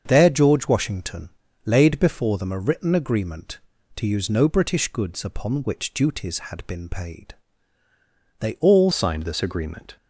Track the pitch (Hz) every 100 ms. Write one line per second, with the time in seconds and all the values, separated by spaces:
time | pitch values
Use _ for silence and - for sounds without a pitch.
0 | - 135 170 143 143 147 - 117 - 98
1 | - 85 82 _ _ _ - 120 156 147
2 | 180 - 113 98 95 95 104 165 170 180
3 | 135 113 90 80 - - _ _ _ -
4 | 107 104 98 110 156 190 175 175 - -
5 | 95 - 98 - 104 143 123 - - -
6 | 147 - 92 - - 85 - 87 87 -
7 | 85 80 - - _ _ _ _ _ _
8 | _ _ _ _ 110 - 175 196 190 -
9 | 90 78 80 - 92 87 78 80 - -